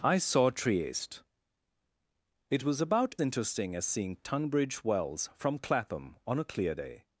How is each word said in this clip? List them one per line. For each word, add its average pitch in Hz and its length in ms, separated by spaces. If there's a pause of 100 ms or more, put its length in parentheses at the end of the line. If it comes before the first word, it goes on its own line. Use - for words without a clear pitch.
I 165 140
saw 131 320
Trieste. 90 720 (1300)
It 139 140
was 143 180
about 220 360
interesting 110 560
as 87 100
seeing 95 380
Tunbridge 143 640
Wells 87 500
from 143 240
Clapham 80 580 (120)
on 123 100
a 156 60
clear 87 320
day. 67 320 (140)